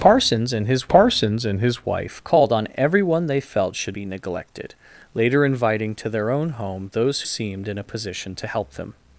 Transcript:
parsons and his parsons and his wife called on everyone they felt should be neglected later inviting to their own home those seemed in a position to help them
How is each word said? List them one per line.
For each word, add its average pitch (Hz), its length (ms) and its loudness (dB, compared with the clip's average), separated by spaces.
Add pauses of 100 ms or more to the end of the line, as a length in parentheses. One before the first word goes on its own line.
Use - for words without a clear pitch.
parsons 127 500 4
and 107 140 -2
his 127 260 0
parsons 120 540 4
and 98 140 0
his 120 280 0
wife 92 380 -4
called 139 300 4
on 107 240 0
everyone 170 500 2
they 139 140 0
felt 95 340 -2
should 98 220 -8
be 101 120 -8
neglected 95 720 -8 (380)
later 123 320 4
inviting 110 520 0
to - 120 -8
their 110 220 -2
own 151 200 -2
home 98 420 -8
those 131 300 0
seemed 98 460 -6
in 101 100 -6
a 101 60 -8
position 95 500 -10
to 107 140 -10
help 104 260 -6
them 90 200 -10 (240)